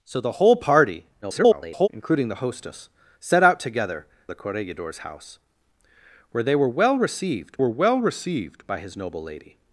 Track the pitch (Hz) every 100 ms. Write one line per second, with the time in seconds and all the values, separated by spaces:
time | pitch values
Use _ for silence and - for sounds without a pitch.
0 | _ 131 120 - 202 240 - 147 127 80
1 | _ _ 101 95 226 - 82 82 190 113
2 | - 156 120 - 123 - - - - _
3 | _ _ - 175 185 - 131 117 101 80
4 | - _ - 87 101 101 95 85 82 -
5 | 80 76 - - _ _ _ _ _ _
6 | _ - _ 120 117 143 135 127 233 269
7 | 220 - 190 110 73 - 127 113 202 254
8 | 220 - 180 156 80 - - 95 95 95
9 | 90 85 80 76 - _ _